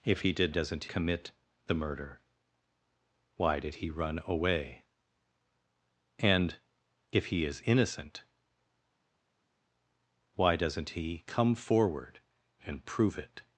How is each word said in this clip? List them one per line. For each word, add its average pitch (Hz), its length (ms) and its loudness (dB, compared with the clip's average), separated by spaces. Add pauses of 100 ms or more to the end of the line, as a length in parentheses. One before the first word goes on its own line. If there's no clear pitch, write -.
If 101 180 0
he 95 100 2
did 85 240 0
doesn't 78 380 -2
commit 85 420 -2 (380)
the 90 60 0
murder, 73 460 -6 (1160)
why 76 240 2
did 76 160 -8
he 82 140 -6
run 80 360 -2
away? 82 580 -2 (1300)
And 92 380 2 (560)
if 98 140 2
he 85 180 0
is 71 220 -6
innocent, 113 580 0 (2000)
why 87 200 6
doesn't 80 360 -2
he 82 360 -6
come 120 280 2
forward 92 680 0 (440)
and 71 200 -8
prove - 340 0
it?" - 220 -14 (160)